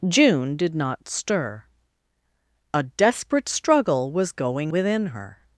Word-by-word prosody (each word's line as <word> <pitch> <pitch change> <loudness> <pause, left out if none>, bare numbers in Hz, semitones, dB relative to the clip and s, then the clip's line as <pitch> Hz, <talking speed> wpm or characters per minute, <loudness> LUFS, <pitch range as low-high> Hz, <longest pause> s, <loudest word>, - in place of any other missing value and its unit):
June 170 - +4
did 175 0 -1
not 135 -5 -4
stir. 125 - -3 1.1
A 150 -1 +1
desperate 230 - +1
struggle 265 - +2
was 185 +2 -1
going 140 +4 -4
within 200 +4 0
her. 100 - -14
155 Hz, 120 wpm, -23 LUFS, 130-205 Hz, 1.1 s, June